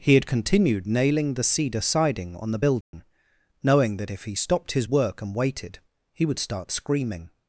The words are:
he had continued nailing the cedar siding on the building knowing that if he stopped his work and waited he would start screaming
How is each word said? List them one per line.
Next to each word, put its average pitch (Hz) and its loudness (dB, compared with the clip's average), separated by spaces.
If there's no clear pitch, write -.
he 143 6
had 135 4
continued 120 2
nailing 139 0
the 123 -4
cedar 120 -2
siding 107 0
on 110 -6
the 110 0
building 123 0
knowing 135 4
that 104 -6
if 98 -8
he 101 -8
stopped - -2
his 123 0
work 117 0
and 101 -6
waited 127 -4
he 165 0
would 151 -2
start 95 -8
screaming 113 -4